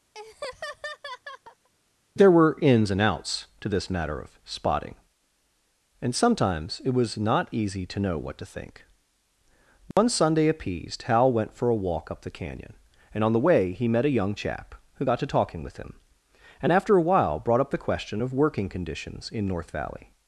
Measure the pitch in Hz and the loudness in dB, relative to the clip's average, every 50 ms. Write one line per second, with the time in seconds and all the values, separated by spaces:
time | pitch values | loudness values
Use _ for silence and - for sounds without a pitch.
0 | _ _ _ 427 427 440 427 _ 587 494 508 _ 659 587 539 _ - 605 605 _ | _ _ _ -20 -20 -20 -16 _ -12 -12 -12 _ -14 -14 -12 _ -14 -14 -14 _
1 | - 571 508 508 _ 571 539 _ _ - _ _ _ _ _ _ _ _ _ _ | -14 -16 -16 -16 _ -20 -20 _ _ -20 _ _ _ _ _ _ _ _ _ _
2 | _ _ _ - 196 196 175 165 160 156 - - - 143 123 113 110 101 98 92 | _ _ _ 6 6 8 8 8 6 4 2 2 4 6 6 6 4 2 2 2
3 | 107 107 82 - - - - - - _ _ _ - 110 95 90 - - 92 87 | 2 2 0 -2 -6 -10 -10 -10 -10 _ _ _ -6 -2 -2 -2 -2 -2 -4 -4
4 | 78 73 73 65 - - _ _ _ - - - - 98 76 73 - - - _ | -4 -4 -6 -8 -10 -14 _ _ _ -14 -14 -4 -2 -2 -2 -2 -4 -8 -18 _
5 | _ _ _ _ _ _ _ _ _ _ _ _ _ _ _ _ _ _ _ _ | _ _ _ _ _ _ _ _ _ _ _ _ _ _ _ _ _ _ _ _
6 | - 123 123 - 226 240 233 - 127 98 87 78 78 92 - - 294 135 127 127 | -4 -4 0 2 2 2 4 2 2 0 0 -2 -6 -8 -10 -6 -4 0 0 2
7 | 120 110 - 110 107 104 127 170 - - - 120 107 98 92 95 90 - - 101 | 0 0 -2 -4 0 0 0 0 -2 -2 -4 -4 -2 -2 -4 -6 -8 -6 -4 -2
8 | 98 95 85 76 62 67 73 - 101 - - - - - _ - - _ _ _ | -2 -2 -2 -4 -6 -8 -12 -12 -14 -14 -12 -14 -14 -14 _ -20 -20 _ _ _
9 | _ _ _ _ _ _ _ _ _ _ _ _ _ _ _ _ _ - - 190 | _ _ _ _ _ _ _ _ _ _ _ _ _ _ _ _ _ 0 2 2
10 | 220 240 - - 165 160 160 160 156 156 156 156 - 104 90 82 - - - - | 4 4 2 2 2 4 4 4 4 2 2 0 -6 -8 -6 -6 -8 -12 -12 -10
11 | - - 117 113 127 131 123 110 107 - - - 127 120 117 107 95 90 82 80 | -2 2 4 4 4 4 4 2 -2 -2 -4 -2 0 0 0 0 0 -2 -2 -4
12 | - - 90 - - 90 - - 92 73 67 65 - - - - _ _ _ _ | -6 -8 -12 -10 -10 -14 -10 -10 -10 -10 -10 -12 -16 -18 -20 -20 _ _ _ _
13 | _ _ - 107 107 110 113 117 127 180 170 120 95 90 92 - 123 117 113 117 | _ _ -4 0 0 2 2 4 4 6 4 4 4 2 -2 -2 0 2 2 2
14 | 123 151 135 110 92 101 98 - - 76 58 - - - - - _ _ _ - | 2 2 0 0 0 -2 -4 -4 -6 -6 -6 -6 -12 -16 -20 -20 _ _ _ -4
15 | 143 135 120 - 147 139 - 131 104 - - 85 71 65 - - - - - - | -2 -2 0 -2 -2 -2 0 0 0 0 -4 -12 -12 -12 -12 -14 -16 -16 -18 -20
16 | _ _ _ _ _ _ _ _ _ - - _ - 135 165 190 - - 208 185 | _ _ _ _ _ _ _ _ _ -20 -14 _ 0 2 2 2 4 4 4 4
17 | 160 170 190 180 120 80 73 80 - 117 117 123 139 - - 127 - - 92 85 | 4 4 2 2 2 2 -2 -2 0 2 2 2 2 0 -2 -4 -2 -2 -2 -2
18 | - - - 104 120 131 127 127 151 151 - 120 101 92 - 85 90 80 73 - | -4 -8 -4 -4 -4 -2 0 0 0 0 0 -2 -6 -4 -4 -6 -6 -6 -8 -8
19 | - - - - - - - 113 101 95 92 82 73 - - 76 64 50 - - | -10 -12 -14 -14 -14 -8 -6 -4 -2 -2 -4 -4 -6 -8 -8 -8 -8 -8 -10 -14
20 | - _ _ _ _ | -18 _ _ _ _